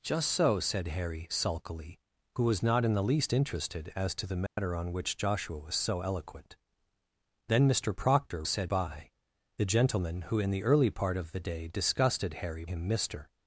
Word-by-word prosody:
"Just 160 0 +1
so," 165 -5 +4
said 95 -5 -1
Harry, 85 0 -5
sulkily, 80 +1 -3 0.4
who 125 - +1
was 115 -6 +2
not 115 +1 +4
in 115 -1 +3
the 100 -2 +1
least 135 +3 +2
interested 95 - -1
as 95 0 -2
to 110 - -4
the 95 -1 -5
matter 95 -1 -3
on 85 +1 -5
which 90 0 -2
Joshua 100 -6 -2
was 80 +4 -4
so 90 - 0
eloquent. 95 -3 -7 0.9
Then 120 +5 +6
Mister 110 -5 +2
Proctor 130 - +1
said 90 +3 -1
by, 90 -4 -3 0.4
the 105 - 0
gentleman 90 -6 +2
who 110 - -1
in 100 -1 0
the 95 +1 -2
early 135 -3 +6
part 95 -1 -2
of 85 -3 -5
the 95 - -5
day 85 -2 -6
disgusted 100 -1 +1
Harry 80 -1 -7
him 85 +1 -6
"mister." 110 -3 -2
95 Hz, 185 wpm, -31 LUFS, 85-115 Hz, 0.9 s, Then